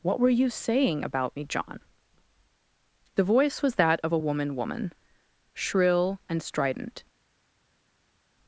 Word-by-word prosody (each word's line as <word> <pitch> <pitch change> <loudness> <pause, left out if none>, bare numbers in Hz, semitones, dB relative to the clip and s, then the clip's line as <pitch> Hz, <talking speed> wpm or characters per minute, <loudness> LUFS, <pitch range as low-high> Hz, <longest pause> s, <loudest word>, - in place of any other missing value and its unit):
"What 190 +7 0
were 250 +1 +5
you 250 +1 +3
saying 230 - 0
about 130 0 -3
me, 145 - -6
John?" - - -6 1.3
The 195 - +4
voice 270 +10 +3
was 275 -4 +1
that 165 -2 +4
of 160 +1 -2
a 165 - +3
woman 145 -2 -2
woman, 180 - -5 0.6
shrill 180 0 +2
and 165 -1 -2
strident. 135 -3 -4
180 Hz, 125 wpm, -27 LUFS, 150-235 Hz, 1.3 s, were